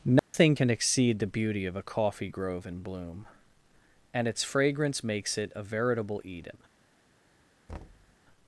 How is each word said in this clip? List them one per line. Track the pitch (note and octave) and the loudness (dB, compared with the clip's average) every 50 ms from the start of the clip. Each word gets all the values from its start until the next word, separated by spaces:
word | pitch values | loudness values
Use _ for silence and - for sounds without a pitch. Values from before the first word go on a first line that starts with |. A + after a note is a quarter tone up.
| - | 4
Nothing | C3+ B2+ C3+ - _ - - E3+ D#3 D3 | 6 6 6 4 _ 4 6 6 6 8
can | - C3+ A#2+ | 6 4 2
exceed | A#2 - - - - C3+ B2+ A#2+ A2+ G2+ | 2 2 0 0 4 4 4 4 4 2
the | A2+ | -2
beauty | G2 - A#2 A2 G#2+ G#2 G2+ F#2+ | -2 0 -2 0 0 0 -2 -4
of | F#2 F2 | -4 -4
a | G2 - | -6 -8
coffee | - - A#2 G#2+ G2+ - - G2+ F#2+ | -4 -2 0 0 0 0 -2 -8 -8
grove | D#2+ F#2+ F#2+ F#2 F2+ F2+ F#2 | -6 -6 -4 -4 -4 -6 -6
in | F#2+ F2 F2+ | -8 -10 -8
bloom, | F2+ F#2 F#2+ F2+ F2 E2+ E2+ F#2+ G#2+ - - _ _ _ _ _ _ _ _ _ _ _ _ _ _ _ - | -8 -8 -8 -8 -10 -10 -12 -14 -16 -16 -20 _ _ _ _ _ _ _ _ _ _ _ _ _ _ _ -4
and | B2 A#2 A#2 | -2 0 0
its | G#2 - - | -2 -2 -6
fragrance | - - C#3 C#3 D3 C#3+ D3 D3+ C#3+ C#3 - - | -2 0 2 2 2 2 2 -2 -2 -2 -4 -4
makes | A2+ G#2 G#2 G2 - - | -2 -4 -2 -4 -4 -4
it | A2+ G#2+ F#2 - | -4 -4 -4 -6
a | G#2+ G#2 | -10 -8
veritable | G2 A2 G#2+ A#2+ B2 A#2+ A2+ G#2+ G2+ G#2 G2+ - | -6 -4 -2 0 0 0 0 -2 -4 -6 -8 -8
Eden. | F#2 F2+ E2+ D#2 - - - - _ _ _ _ _ _ _ _ _ _ _ _ _ _ _ _ _ _ _ _ - - - - - - - - _ _ _ _ _ - _ _ | -10 -12 -12 -12 -14 -16 -18 -20 _ _ _ _ _ _ _ _ _ _ _ _ _ _ _ _ _ _ _ _ -16 -16 -16 -16 -18 -20 -20 -20 _ _ _ _ _ -20 _ _